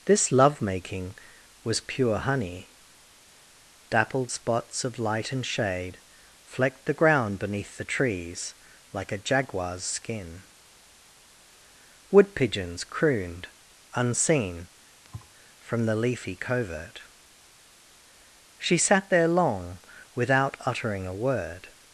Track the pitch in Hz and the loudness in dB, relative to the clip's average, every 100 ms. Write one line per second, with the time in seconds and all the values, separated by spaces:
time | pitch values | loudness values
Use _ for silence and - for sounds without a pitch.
0 | - 202 - 131 139 147 104 92 - 95 | 4 4 6 6 6 4 -4 -4 -6 -8
1 | 92 - - - - - 113 110 - - | -8 -12 -20 -20 -20 -10 -4 -4 -4 0
2 | 123 101 92 139 90 90 - - - - | 2 2 0 0 -2 -8 -16 -20 -20 -20
3 | - - - - - - - - - 113 | -20 -20 -20 -20 -20 -20 -20 -20 0 2
4 | 107 135 123 - - 117 - - 131 117 | 2 0 -4 -4 -2 -2 -2 -8 -6 -4
5 | 110 110 - 135 120 - 104 90 90 87 | -2 -2 -4 -6 -4 -2 -2 -2 -6 -12
6 | - - - - - - 131 - - 143 | -20 -20 -20 -20 -14 -2 -2 0 -6 4
7 | 160 147 110 98 101 101 98 - - - | 6 6 2 -4 -4 -4 -6 -12 -8 -2
8 | 135 92 85 87 - - - - - 101 | -2 -2 -6 -10 -12 -14 -20 -20 -12 -10
9 | 95 101 - 131 131 95 90 90 - - | -8 -8 -2 -2 0 -6 -6 -6 -8 -8
10 | - 113 85 85 - - - - - - | -8 -10 -10 -16 -20 -20 -20 -20 -20 -20
11 | - - - - - - - - - - | -20 -20 -20 -20 -20 -20 -20 -20 -20 -20
12 | - 196 196 - 123 101 87 87 - - | 6 6 6 2 0 0 -6 -8 -8 2
13 | 160 120 87 87 87 - - - - - | 2 2 -2 -8 -14 -20 -20 -20 -8 -2
14 | 123 117 - 156 98 85 92 - - - | 0 0 2 2 0 -8 -14 -20 -20 -20
15 | - - - - - - - 117 113 110 | -18 -18 -18 -20 -20 -20 -4 -2 0 0
16 | 120 120 - 92 - 127 104 80 82 - | 0 -2 -8 -8 -4 -2 -2 -8 -12 -18
17 | - - - - - - - - - - | -20 -20 -20 -20 -20 -20 -20 -20 -20 -20
18 | - - - - - - - 170 - 190 | -20 -20 -20 -20 -20 -10 0 2 4 2
19 | - 175 165 175 165 98 87 92 - - | 4 4 4 4 2 0 -6 -12 -16 -20
20 | - - 120 135 135 - - 120 113 98 | -10 -4 2 4 2 -2 -4 -2 -4 -4
21 | 92 95 127 123 82 87 - - - | -6 -4 -2 -2 -4 -10 -18 -20 -20